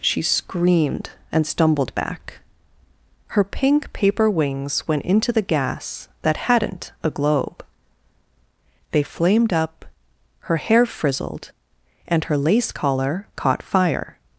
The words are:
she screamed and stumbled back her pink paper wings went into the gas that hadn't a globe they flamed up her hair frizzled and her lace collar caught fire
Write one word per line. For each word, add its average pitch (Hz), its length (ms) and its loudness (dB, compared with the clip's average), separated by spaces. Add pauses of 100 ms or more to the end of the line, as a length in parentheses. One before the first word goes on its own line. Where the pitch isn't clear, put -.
she - 200 -4
screamed 170 880 0 (200)
and 160 160 2
stumbled 156 480 2
back - 440 -8 (880)
her - 160 0
pink 285 500 0
paper 214 360 2
wings 143 580 -2
went 151 180 0
into 214 260 2
the 226 100 2
gas 139 680 -4 (140)
that 156 120 2
hadn't - 560 -2 (120)
a 160 60 0
globe 147 540 -2 (1300)
they 151 120 2
flamed 208 500 2
up 160 320 -2 (560)
her 165 140 0
hair 233 300 4
frizzled - 680 -4 (560)
and 160 160 2
her 151 120 0
lace 170 360 2
collar 139 640 -2
caught - 260 0
fire - 540 -2 (240)